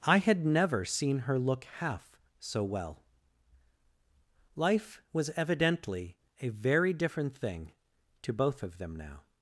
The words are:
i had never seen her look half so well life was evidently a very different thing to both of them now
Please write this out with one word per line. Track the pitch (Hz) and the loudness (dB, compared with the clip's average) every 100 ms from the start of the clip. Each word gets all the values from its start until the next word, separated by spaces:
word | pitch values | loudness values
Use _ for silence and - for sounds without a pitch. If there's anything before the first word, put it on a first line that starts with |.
i | - 190 | 6 4
had | 220 196 | 6 4
never | 156 156 185 117 | 4 4 4 0
seen | 92 - 139 139 | -2 -2 0 0
her | 127 131 | 0 0
look | 127 127 - - | 2 0 -4 -6
half | 165 110 - - _ _ | -6 -6 -10 -20 _ _
so | - 113 | -6 -2
well | 101 98 82 76 _ _ _ _ _ - _ _ _ _ _ _ _ _ _ | -2 -2 -6 -10 _ _ _ _ _ -20 _ _ _ _ _ _ _ _ _
life | - 170 214 - - _ | -2 2 2 0 -20 _
was | 165 151 160 | -2 -2 -2
evidently | 160 160 165 170 - 92 90 - _ _ | -2 2 2 2 -2 -6 -8 -14 _ _
a | 123 | -6
very | 107 120 151 185 | -2 2 4 2
different | 165 170 - 143 131 | 0 -2 -2 -4 -4
thing | 113 85 80 _ _ _ _ _ | -6 -6 -12 _ _ _ _ _
to | - | -6
both | 113 139 143 | 0 0 0
of | 95 85 | -10 -8
them | 85 | -10
now | 80 76 71 _ _ | -10 -12 -16 _ _